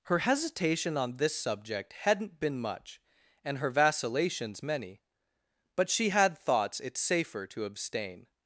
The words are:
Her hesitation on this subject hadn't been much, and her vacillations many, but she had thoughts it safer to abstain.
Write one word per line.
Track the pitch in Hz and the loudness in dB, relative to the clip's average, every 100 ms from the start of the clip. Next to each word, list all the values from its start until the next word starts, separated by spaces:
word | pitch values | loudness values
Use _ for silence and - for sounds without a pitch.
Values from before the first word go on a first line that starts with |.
Her | - 175 | 0 0
hesitation | 226 277 320 - 170 160 175 151 | 2 2 0 -2 0 0 -2 -2
on | 123 127 | -2 0
this | 151 | 0
subject | - 123 104 107 101 - | 0 -4 -4 -4 -6 -6
hadn't | - 208 208 214 - | -2 2 2 0 -4
been | 151 131 | -4 -2
much, | 113 92 - - _ _ _ _ | -4 -6 -12 -20 _ _ _ _
and | 143 139 | -8 -2
her | 139 | 0
vacillations | 127 151 151 123 127 175 - 113 101 | 6 4 4 -2 0 0 -2 -8 -8
many, | 139 147 98 98 _ _ _ _ _ _ _ - | -6 -6 -6 -14 _ _ _ _ _ _ _ -2
but | 185 | 0
she | - 220 | 2 4
had | 202 196 156 | 6 4 4
thoughts | - 120 101 - | 2 2 2 -4
it | 123 - | -8 -6
safer | - 170 165 107 | 0 0 0 -8
to | 95 - | -8 -6
abstain. | 101 104 - 113 101 90 - _ | -6 -6 -8 -6 -6 -10 -20 _